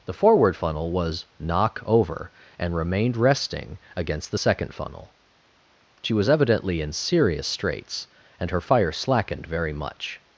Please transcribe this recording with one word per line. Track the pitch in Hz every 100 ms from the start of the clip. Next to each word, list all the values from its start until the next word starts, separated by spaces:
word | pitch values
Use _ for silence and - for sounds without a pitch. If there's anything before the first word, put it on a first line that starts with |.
the | -
forward | - 226 214 104
funnel | 87 85 78 85
was | 90 85 82 - _
knock | 78 85 110 -
over, | - 113 92 78 - _ - -
and | 87
remained | 85 82 95 120 117
resting | 123 139 - 78 60 95 -
against | - 80 78 -
the | 104
second | 120 - -
funnel. | - - - - _ _ _ _ _ _ _ _ _
She | -
was | 110 101
evidently | 156 127 110 95 85
in | 76
serious | 76 - 170 113 73 -
straits, | - 95 - - - - _ _ _
and | 87
her | 90
fire | - 127 87
slackened | - - 123 95 - 76
very | 82 80
much. | 73 76 - - - _